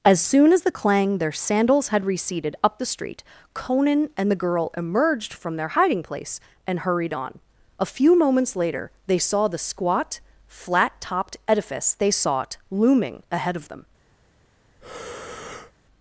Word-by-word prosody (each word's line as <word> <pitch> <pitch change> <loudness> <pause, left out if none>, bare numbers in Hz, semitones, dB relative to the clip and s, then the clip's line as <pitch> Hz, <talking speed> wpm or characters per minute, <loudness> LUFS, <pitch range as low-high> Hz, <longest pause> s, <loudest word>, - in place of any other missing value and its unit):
As 195 -3 +7
soon 280 - +6
as 365 -2 +4
the 370 - +1
clang 200 - +1
their 160 -2 -1
sandals 230 - +2
had 210 -2 0
receded 175 -5 -3
up 210 0 +2
the 255 - -5
street, - - -6 0.3
Conan 290 +3 +1
and 200 +1 0
the - - +3
girl 175 -3 -2
emerged 220 - 0
from 170 -2 -8
their 160 0 -4
hiding 360 +4 +2
place - - -9 0.3
and 185 -2 -3
hurried 175 -2 -2
on. - - -8 0.4
A - - +1
few 320 +7 +4
moments 260 -6 +2
later 170 -3 -3 0.2
they 185 -1 +2
saw 205 +4 +1
the 170 - -6
squat, 185 - -3 0.3
flat 180 +1 0
topped 185 +1 -5
edifice 215 -2 +1
they 200 -1 +2
sought 140 -9 0 0.2
looming 230 +3 +2
ahead 175 0 -3
of 155 - -14
them. - - -18
200 Hz, 155 wpm, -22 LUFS, 175-255 Hz, 0.4 s, As